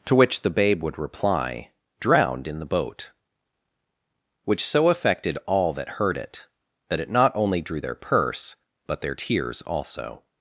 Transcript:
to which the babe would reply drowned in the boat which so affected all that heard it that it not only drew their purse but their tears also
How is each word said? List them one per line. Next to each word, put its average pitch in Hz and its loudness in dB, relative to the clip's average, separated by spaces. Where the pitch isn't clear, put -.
to 135 4
which 127 6
the 101 0
babe 101 2
would 78 -4
reply 71 -4
drowned 76 2
in 76 -6
the 78 -6
boat 73 -4
which 104 0
so 156 4
affected 92 0
all 92 2
that 69 -8
heard 95 -2
it - -10
that 80 -2
it 78 -6
not 123 4
only 98 2
drew 80 -6
their 64 -6
purse - -2
but 78 -4
their 69 -4
tears 65 -2
also 62 -6